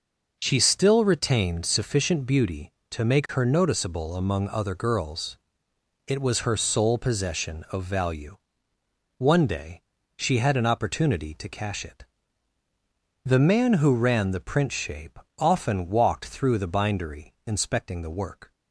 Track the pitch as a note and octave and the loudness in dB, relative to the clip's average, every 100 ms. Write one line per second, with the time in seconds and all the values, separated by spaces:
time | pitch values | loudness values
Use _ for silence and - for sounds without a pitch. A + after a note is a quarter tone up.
0 | _ _ _ _ - C3+ - - F#3+ A3+ | _ _ _ _ -2 2 2 4 4 6
1 | G#3 E3 - B2 F2+ E2+ - - - D3 | 4 2 2 2 2 -2 -4 -4 0 -2
2 | - E3+ B2 C3+ A2 D2+ D2 _ _ - | 0 -2 2 2 2 -4 -12 _ _ -2
3 | A2+ C#3+ C#3+ - B2 D#3 F3+ G#2 F#2+ E2 | 2 2 0 0 2 2 2 0 -4 -6
4 | D#2+ F2+ F#2+ G2 G2 - G2 F2+ A#2 G#2 | -6 -2 0 0 0 -2 -4 -4 -2 -2
5 | D#2 D#2+ - - _ _ _ _ _ _ | -2 -8 -10 -12 _ _ _ _ _ _
6 | - C#3 C3 A2+ B2 A2 - - A2 A#2+ | -6 -2 0 0 0 0 0 2 2 2
7 | C3 A2 F#2+ E2 - D#2+ - G2 F2+ F#2+ | 0 -2 -4 -4 -6 -8 -8 -8 -4 -2
8 | F2 D#2 C#2+ - _ _ _ _ _ _ | -2 -4 -12 -18 _ _ _ _ _ _
9 | _ _ B2+ F3 D3+ D2+ D2+ F2+ _ _ | _ _ 2 4 2 -2 -8 -16 _ _
10 | _ - - B2 C3 C3 A#2 A#2 G2+ - | _ -8 -2 2 2 2 0 0 -2 0
11 | D#3+ F2 D#2 - G#2 - G#2 - D#2+ _ | 0 0 -4 -10 -12 -8 -8 -8 -12 _
12 | - _ _ _ _ _ _ _ _ _ | -20 _ _ _ _ _ _ _ _ _
13 | _ _ B2+ B2+ D3+ A3 B3 F#3+ D3 A#2+ | _ _ 2 4 6 4 4 4 4 4
14 | B2 A#2 G2 F#2 - C#3+ C#3 - - D2 | 2 2 0 -2 -2 -2 0 -4 -8 -10
15 | D2+ - _ - D#3 F3+ - G2 E2+ G#2+ | -14 -20 _ -2 2 2 0 -2 0 2
16 | A2 E2 - - C3+ A2+ F#2 G2 G#2 G2+ | 2 0 -10 -2 0 0 0 0 0 0
17 | E2 D2 - _ - G#2 - A#2+ - F2 | -4 -10 -16 _ -6 -4 -2 -4 -4 -8
18 | E2 F2 F2+ - - _ _ | -6 -6 -8 -10 -20 _ _